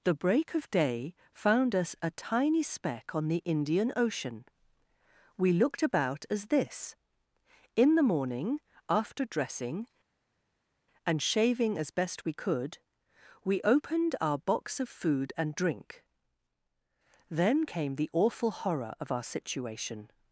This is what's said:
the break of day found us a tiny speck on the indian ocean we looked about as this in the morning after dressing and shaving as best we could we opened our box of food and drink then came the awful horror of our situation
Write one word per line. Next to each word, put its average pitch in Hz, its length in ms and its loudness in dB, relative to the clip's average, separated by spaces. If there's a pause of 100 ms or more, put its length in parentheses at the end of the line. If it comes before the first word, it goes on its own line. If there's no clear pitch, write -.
the 175 120 2
break 220 400 0
of 311 160 -2
day 139 420 0 (180)
found 233 440 2
us 180 260 0
a 165 80 -2
tiny 294 540 0
speck - 500 -6
on 156 140 0
the 165 180 0
indian 165 500 0
ocean 127 500 -4 (920)
we 185 160 4
looked 214 300 4
about 139 440 0
as 208 200 -4
this - 480 0 (800)
in 277 180 6
the 320 140 6
morning 151 540 0 (280)
after 220 360 0
dressing 151 600 -4 (1200)
and 160 160 0
shaving 226 560 2
as 156 140 -4
best - 320 -4
we 160 80 -2
could 147 460 -4 (640)
we 190 200 0
opened 311 580 2
our 147 160 0
box - 420 -2
of 254 80 -4
food 139 480 -2
and 151 180 -4
drink - 520 -4 (1200)
then 214 360 2
came 143 300 -4
the 147 180 -2
awful 220 380 2
horror 135 460 -4
of 139 140 -6
our 123 120 -2
situation 110 840 -8 (220)